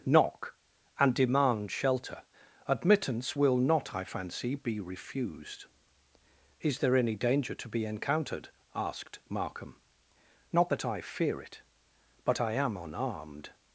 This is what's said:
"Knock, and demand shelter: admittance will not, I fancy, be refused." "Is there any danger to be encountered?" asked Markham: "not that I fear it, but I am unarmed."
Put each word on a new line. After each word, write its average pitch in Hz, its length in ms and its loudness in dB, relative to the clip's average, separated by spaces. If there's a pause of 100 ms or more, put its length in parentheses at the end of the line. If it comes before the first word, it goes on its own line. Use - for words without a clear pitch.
"Knock, - 520 4 (420)
and 139 160 6
demand 123 560 4
shelter: - 540 -2 (420)
admittance 139 720 2
will 139 220 4
not, 143 360 2
I 95 120 -4
fancy, 101 500 -6
be 113 260 -4
refused." 90 880 -8 (920)
"Is 143 180 0
there 131 180 4
any 120 200 4
danger 127 400 0
to - 120 -12
be 110 160 -2
encountered?" 107 640 -4 (260)
asked - 420 -6 (100)
Markham: 90 540 -6 (720)
"not 170 180 4
that - 160 -2
I 107 160 -2
fear 113 400 -2
it, - 220 -16 (640)
but 127 160 0
I 110 100 0
am 120 240 0
unarmed." 80 760 -8 (220)